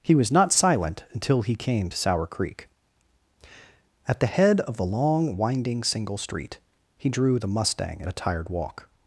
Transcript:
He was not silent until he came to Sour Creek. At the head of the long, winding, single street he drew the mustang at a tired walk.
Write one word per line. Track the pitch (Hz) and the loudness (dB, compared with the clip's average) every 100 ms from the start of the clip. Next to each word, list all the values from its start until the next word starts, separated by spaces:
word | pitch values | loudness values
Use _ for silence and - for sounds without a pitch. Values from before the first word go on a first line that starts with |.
He | - | 6
was | 156 113 | 4 6
not | 156 190 | 4 4
silent | - 185 131 82 87 - | 4 4 2 0 -6 -10
until | 113 - 131 | -8 0 0
he | 113 | 2
came | 113 - 117 87 | -2 0 0 -2
to | - | -2
Sour | 101 87 82 | 0 0 -2
Creek. | - 85 - - _ _ _ _ _ _ _ - - - _ _ _ - | -4 -6 -6 -20 _ _ _ _ _ _ _ -20 -20 -20 _ _ _ -4
At | 127 | 0
the | 123 | 0
head | - 196 208 | 4 4 4
of | - 113 | 0 -4
the | 92 | -2
long, | 107 147 156 160 92 | 0 0 2 0 0
winding, | 110 131 123 120 | 0 0 -2 -2
single | 117 117 104 101 | -2 -4 -4 -6
street | - 92 - - _ _ _ _ | -6 -8 -8 -14 _ _ _ _
he | 139 | -2
drew | 127 131 123 | 2 2 2
the | 101 | 0
mustang | 104 110 - 87 82 | 0 0 -2 -6 -6
at | 80 | -8
a | |
tired | - 92 85 82 | -4 -2 -2 -4
walk. | 87 76 - - _ | -6 -6 -10 -20 _